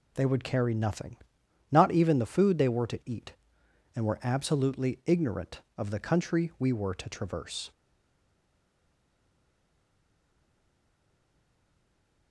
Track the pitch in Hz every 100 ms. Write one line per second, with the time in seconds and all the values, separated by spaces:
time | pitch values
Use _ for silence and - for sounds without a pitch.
0 | _ - 135 131 - 131 120 113 110 -
1 | - 117 - _ _ _ _ 147 185 165
2 | 165 143 113 - 196 165 131 120 117 -
3 | - 110 - - _ _ _ _ _ 123
4 | 107 - 123 135 - 151 135 131 131 -
5 | - 175 143 95 85 - _ - 104 104
6 | - 170 - 170 170 - 131 120 98 95
7 | - - 98 85 - - - _ _ _
8 | _ _ _ _ _ _ _ _ _ _
9 | _ _ _ _ _ _ _ _ _ _
10 | _ _ _ _ _ _ _ _ _ _
11 | _ _ _ _ _ _ _ _ _ _
12 | _ _ _